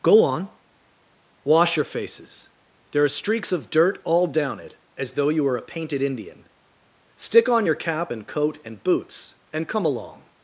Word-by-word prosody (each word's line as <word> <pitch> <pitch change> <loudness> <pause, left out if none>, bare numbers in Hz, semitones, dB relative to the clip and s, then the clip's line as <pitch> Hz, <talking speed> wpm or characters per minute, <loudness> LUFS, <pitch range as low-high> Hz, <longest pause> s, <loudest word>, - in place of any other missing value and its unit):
Go 220 - +7
on. 160 +9 -1 0.9
Wash 170 +2 +5
your 150 - +1
faces. - - -6 0.4
There 145 0 +3
are - - +4
streaks 215 +9 +2
of 175 -5 -3
dirt 165 +5 +3
all 175 +2 +3
down 155 -5 -2
it - - -17 0.2
as 135 -2 -5
though 145 0 +1
you 155 -1 +1
were 135 -2 +1
a 120 - -7
painted 160 -4 -6
Indian; 135 -7 -5 0.7
stick 230 +2 +5
on 230 -3 +3
your 160 - +2
cap 165 -2 -3
and 110 -3 -7
coat 150 0 -2
and 110 -3 -13
boots - - -1 0.2
and 160 +1 -4
come 215 -5 -1
along." 135 -6 -4
155 Hz, 180 wpm, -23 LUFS, 140-175 Hz, 0.9 s, Go